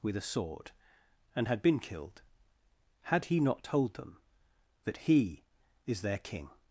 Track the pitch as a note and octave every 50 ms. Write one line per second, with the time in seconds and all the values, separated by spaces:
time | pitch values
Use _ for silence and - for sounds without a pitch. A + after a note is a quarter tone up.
0 | - G#2+ F#2+ G#2 - - - C3 F#2 D#2+ D2+ - - - - _ _ - - _
1 | _ _ _ _ _ _ _ C3 A#2 A#2 A#2+ G#2+ - E3+ D#3+ A#2+ - - - D#2+
2 | D2 D2+ - - - - - _ _ _ _ _ _ _ _ _ _ _ _ _
3 | - - E3+ E3+ - - E3+ E3+ D3 C3+ - - - - - C#3+ C3+ A2+ - -
4 | - - F2 - _ _ _ _ _ _ _ _ _ _ _ _ _ A2 G#2 -
5 | - - D#3+ D3 A#2 F2+ D2+ - _ _ _ _ _ _ _ _ _ - A#2 F#2
6 | G2+ G2+ G2+ G2+ _ - - E2+ C#2+ C#2 - _ _ _